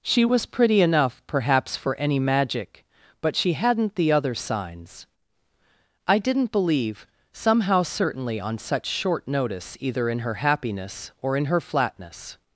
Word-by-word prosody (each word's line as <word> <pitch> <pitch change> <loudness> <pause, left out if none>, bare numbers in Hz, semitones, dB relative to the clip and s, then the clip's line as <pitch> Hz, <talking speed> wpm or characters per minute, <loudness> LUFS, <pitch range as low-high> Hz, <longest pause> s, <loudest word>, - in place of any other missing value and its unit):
She 240 -2 +4
was 240 0 +2
pretty 225 -4 +4
enough 150 -7 +3
perhaps 135 -2 +1
for 135 - -3
any 145 0 0
magic, 135 -5 -1 0.4
but 160 -1 0
she 180 - +2
hadn't 225 +1 +1
the 165 -5 +2
other 145 -4 +2
signs. 85 -7 -7 1.0
I 195 +3 +6
didn't 260 +1 0
believe, 145 - 0 0.2
somehow 205 -5 +3
certainly 130 - -3
on 110 +2 -5
such - - -4
short - - -2
notice 120 -11 -4
either 125 -3 -2
in 115 0 -2
her 115 -2 -4
happiness 105 -9 -2
or 135 +1 -1
in 145 - 0
her 175 +4 +1
flatness. 110 - -4
140 Hz, 150 wpm, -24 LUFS, 120-180 Hz, 1.0 s, I